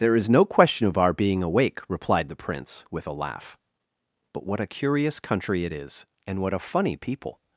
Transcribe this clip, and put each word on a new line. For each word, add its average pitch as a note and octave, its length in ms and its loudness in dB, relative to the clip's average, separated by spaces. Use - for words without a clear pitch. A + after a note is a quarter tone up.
"There A2+ 140 4
is A2 160 2
no D3 140 8
question - 420 4
of F#2 100 2
our F2+ 160 4
being F#2+ 300 2
awake," F#2 440 0
replied E2+ 400 0
the C#2+ 80 -14
prince, - 540 -8
with E2 160 -8
a D#2+ 60 -6
laugh. C#2+ 480 -10
"But - 140 -10
what G2+ 120 -4
a G#2 80 -4
curious D3 540 -2
country G2 460 -2
it E2 80 -6
is C#2+ 340 -12
and F#2+ 160 -6
what F#2+ 140 -2
a F#2+ 60 -4
funny E3 360 -2
people!" - 440 -10